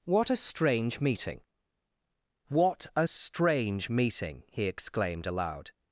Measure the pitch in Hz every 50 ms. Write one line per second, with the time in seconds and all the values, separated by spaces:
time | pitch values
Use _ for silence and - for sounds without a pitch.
0 | _ 170 180 214 233 - 262 240 - - - - 160 147 123 113 113 120 - -
1 | 143 139 120 - - - - - _ _ _ _ _ _ _ _ _ _ _ _
2 | _ _ _ _ _ _ _ _ _ _ 135 156 175 185 175 _ - - _ 156
3 | 165 165 - - - - - - 170 170 156 135 117 104 101 98 87 - 117 120
4 | 123 117 - - 95 80 71 - - _ _ - 104 95 - - - - - 110
5 | 101 90 85 82 82 92 90 92 90 82 76 71 71 - _ _ _ _